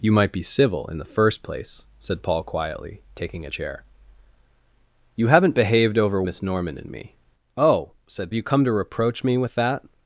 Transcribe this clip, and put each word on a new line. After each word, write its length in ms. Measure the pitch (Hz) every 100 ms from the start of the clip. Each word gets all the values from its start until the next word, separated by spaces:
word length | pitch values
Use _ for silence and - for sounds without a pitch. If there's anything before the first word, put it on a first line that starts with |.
"You 80 | 110
might 200 | 107 101
be 100 | 92
civil 460 | 85 - 139 87 -
in 100 | 82
the 160 | -
first 300 | - 110 -
place," 420 | - 73 - - - _
said 240 | - 90
Paul 180 | - 82
quietly, 600 | - 82 78 - - 98 -
taking 320 | - 87 87
a 60 | 71
chair. 340 | - 73 67 - _ - - _ _ _ _ _ _ _ _ _ -
"You 100 | 113
haven't 300 | 160 185 127
behaved 420 | 101 113 113 110
over 240 | 104 98
Miss 200 | 92 82
Norman 340 | 95 92 87 69
and 140 | -
me." 240 | 58 - _ _ _ _ -
"Oh," 360 | 156 98 76 _ _
said 240 | - 90
You 80 | 113
come 220 | - 139 127
to 60 |
reproach 520 | 107 92 - 117 120
me 120 | 131 123
with 200 | 127 -
that?" 260 | 120 139 - _